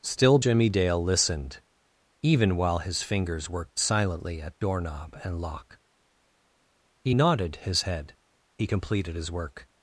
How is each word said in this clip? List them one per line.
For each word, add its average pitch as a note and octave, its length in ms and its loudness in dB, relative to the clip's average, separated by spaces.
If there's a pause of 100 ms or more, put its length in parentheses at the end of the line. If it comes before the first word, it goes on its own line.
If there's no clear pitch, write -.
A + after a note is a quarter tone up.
Still C3+ 360 4
Jimmie A#2 320 4
Dale F2+ 340 2
listened, E2+ 560 -2 (640)
even A2+ 340 4
while F2 220 0
his - 240 -6
fingers E2+ 460 -4
worked E2+ 300 -8
silently F2+ 640 -2
at D#2 180 -14
doorknob E2 640 -4
and E2+ 180 -6
lock. D#2 380 -10 (1200)
He B2+ 120 2
nodded B2 440 2
his - 260 -4
head D#2 320 -6 (440)
he A2 80 0
completed F#2+ 520 -2
his E2 160 -8
work. E2+ 360 -10 (140)